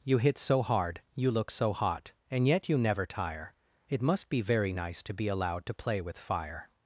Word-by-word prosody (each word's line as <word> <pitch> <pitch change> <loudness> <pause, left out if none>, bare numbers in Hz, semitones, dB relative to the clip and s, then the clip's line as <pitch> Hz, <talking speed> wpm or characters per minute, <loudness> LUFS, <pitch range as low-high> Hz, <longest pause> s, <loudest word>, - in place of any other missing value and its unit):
You 135 -1 +4
hit 140 +4 +3
so 130 -2 +4
hard, 90 -7 0
you 130 -1 +2
look 115 -3 0
so - - +2
hot, - - -2 0.2
and 130 0 +3
yet 175 +7 +4
you 160 - +3
never 105 -7 +2
tire; 80 -4 -6 0.3
It 135 -3 -2
must 170 +9 +2
be 135 -5 +1
very 105 -3 +2
nice 85 -1 -4
to 105 - -7
be 105 +1 -3
allowed 90 -3 -2
to - - -5
play 110 -5 -2
with 85 -1 -9
fire. - - -5
110 Hz, 220 wpm, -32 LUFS, 90-130 Hz, 0.3 s, You